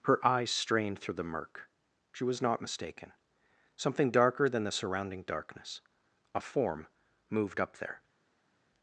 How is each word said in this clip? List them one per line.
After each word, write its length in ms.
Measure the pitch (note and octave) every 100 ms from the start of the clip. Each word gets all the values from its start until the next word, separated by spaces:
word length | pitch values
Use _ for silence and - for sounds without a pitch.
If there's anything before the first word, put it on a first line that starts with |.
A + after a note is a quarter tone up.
Her 220 | - B2+
eyes 240 | B2 B2+ A#2
strained 480 | - - A2+ G#2+ G2
through 160 | -
the 80 | F2+
murk. 460 | E2+ D#2+ D2 - - _ _ _ _
She 120 | -
was 180 | B2 B2
not 200 | B2 A2+
mistaken. 520 | G#2+ - E2 - - - _ _ _ _ _ -
Something 320 | D3 B2+ C3+
darker 400 | B2 B2 B2 C#3
than 140 | A#2+
the 80 | G#2
surrounding 500 | - G2 F#2 G2 F#2+
darkness, 580 | F2 D#2 - - - - _ _ _ _ _
a 80 | -
form, 460 | - D3 A2 D#2 D#2 _ _ _ _
moved 300 | G#2+ G2+ -
up 180 | F#2 -
there. 240 | - - _ _ _ _ _ _ _ _